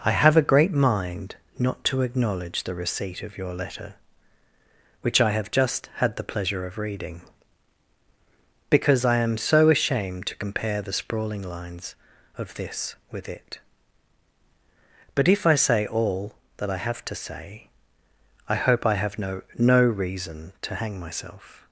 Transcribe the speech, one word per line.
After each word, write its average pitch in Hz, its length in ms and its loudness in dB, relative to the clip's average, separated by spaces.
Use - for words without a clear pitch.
I 110 80 2
have 139 240 6
a 160 60 8
great 147 320 4
mind 95 640 2
not 127 240 0
to 131 180 -2
acknowledge 110 640 -2
the - 100 -6
receipt 87 480 -6
of - 160 -10
your 92 160 -6
letter, 90 400 -8
which - 180 -2
I 110 80 4
have 107 220 -4
just - 460 0
had 120 180 0
the - 80 -8
pleasure 95 420 -4
of 92 140 -10
reading, 90 420 -8
because 139 340 4
I 120 120 4
am 117 200 2
so 156 320 6
ashamed 98 560 0
to - 180 -8
compare 104 420 -2
the 98 100 -8
sprawling 110 500 -4
lines 87 540 -10
of 107 180 -8
this - 400 -8
with 98 180 -8
it. - 300 -12
But 139 100 4
if 190 200 4
I 160 100 6
say 113 280 2
all 107 520 -2
that 101 120 -2
I 95 60 -2
have 110 300 -6
to 123 100 -8
say, 85 500 -12
I 107 60 2
hope 120 320 2
I 107 80 4
have 101 240 -2
no 95 240 -4
no 123 240 6
reason 92 680 -2
to 98 120 -6
hang 101 260 -6
myself. - 600 -12